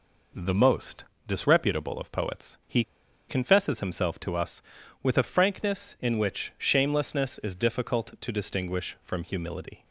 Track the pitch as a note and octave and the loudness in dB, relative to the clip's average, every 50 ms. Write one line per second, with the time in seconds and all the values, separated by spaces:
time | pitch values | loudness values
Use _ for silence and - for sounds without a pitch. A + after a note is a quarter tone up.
0 | _ _ _ _ _ _ - F#2+ F2+ F#2+ F#2 G2 B2 C3 G2+ - - - - - | _ _ _ _ _ _ -10 -6 -2 0 4 6 6 6 6 2 -4 -10 -12 -14
1 | - _ _ _ _ - G2+ - - C3+ D#3+ E3+ - G#2+ E2+ D#2 D2+ - - - | -16 _ _ _ _ -4 -4 0 4 4 4 4 4 0 0 0 -4 -4 -6 -6
2 | - - - - E2+ D#2+ - - - - - _ _ _ - B2 A2+ _ _ _ | -8 -6 -4 -2 -2 -2 -4 -8 -12 -20 -20 _ _ _ 0 0 0 _ _ _
3 | _ _ _ _ _ _ - C3 B2 - F#3+ G3+ - - B2 - G#2 F#2 F2 - | _ _ _ _ _ _ -4 -4 4 6 6 6 6 0 -2 -2 -2 -4 0 0
4 | G2 E2+ - - - - F2 E2+ E2+ - - - _ - - - - - - _ | 0 -2 -2 -4 -6 -4 -2 -2 -2 -2 -4 -12 _ -16 -20 -20 -20 -20 -20 _
5 | - C3+ - C#3 B2 - - F3+ F#3 G3+ G3 - - G3+ G3 - - - - _ | -2 2 2 2 0 2 2 2 2 2 2 -2 -2 -2 -2 -2 -6 -8 -8 _
6 | - A#2+ A#2 A2 G#2+ G2 - - - - - _ - - - C#3 C3+ D3 D3 D3 | -2 0 2 2 2 0 0 -4 -8 -8 -10 _ -2 2 2 4 4 4 2 0
7 | C#3+ - - C#3+ C3+ C3 - - - G2+ F2+ F2+ A#2 A#2 - - - - - A#2 | 0 0 -2 -2 -2 -2 -4 -6 -6 -6 -2 0 0 0 2 0 -2 -2 -2 -2
8 | A2+ - - _ - - G#2+ G#2+ G2 - - F#2+ F#2 F2+ F2+ F2+ - - - _ | -2 -6 -14 _ -6 -4 -2 -2 -4 -2 -2 -2 -2 0 -2 -2 -4 -6 -12 _
9 | _ - - F2 E2+ - G2 F2+ E2+ E2+ E2 E2+ D#2+ - - - _ _ | _ -4 -4 -4 -2 -4 -4 -4 -4 -4 -6 -6 -8 -10 -14 -18 _ _